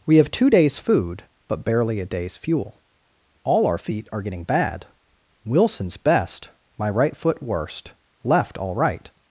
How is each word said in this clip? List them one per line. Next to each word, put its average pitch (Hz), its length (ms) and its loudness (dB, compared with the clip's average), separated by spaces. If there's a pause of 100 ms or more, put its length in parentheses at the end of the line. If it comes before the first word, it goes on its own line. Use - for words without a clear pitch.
We 156 120 6
have 147 140 6
two 262 180 2
days' 175 300 6
food 95 460 0 (240)
but 82 160 -6
barely 113 360 0
a 92 60 -6
day's 92 320 -6
fuel. 143 400 -4 (640)
All 196 220 2
our 87 120 0
feet 107 360 -8
are 107 100 -6
getting 90 200 -8
bad 123 440 -2 (580)
Wilson's 117 520 0
best, - 540 -2 (260)
my 107 140 -2
right 123 240 0
foot - 260 -2
worst, 92 520 -6 (320)
left - 340 0
all 92 160 -6
right. 117 340 -4 (220)